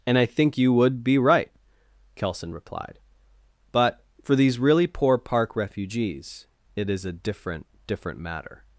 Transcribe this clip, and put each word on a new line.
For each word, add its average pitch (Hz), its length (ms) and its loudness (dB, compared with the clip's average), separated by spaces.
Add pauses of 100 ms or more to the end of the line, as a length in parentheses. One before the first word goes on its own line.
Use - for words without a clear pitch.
"And 123 120 2
I 123 80 4
think 151 320 0
you 127 160 4
would 123 300 2
be 131 160 2
right," 135 320 2 (640)
Kelson 87 380 -6
replied. - 480 -12 (720)
"But 120 280 2 (200)
for 143 120 0
these 131 240 4
really 156 300 4
poor 131 300 0
Park 117 380 -2
refugees 101 880 -6 (300)
it 104 120 -4
is 95 160 -4
a 92 80 -6
different 85 540 -8 (200)
different 82 340 -8
matter. 82 440 -12 (160)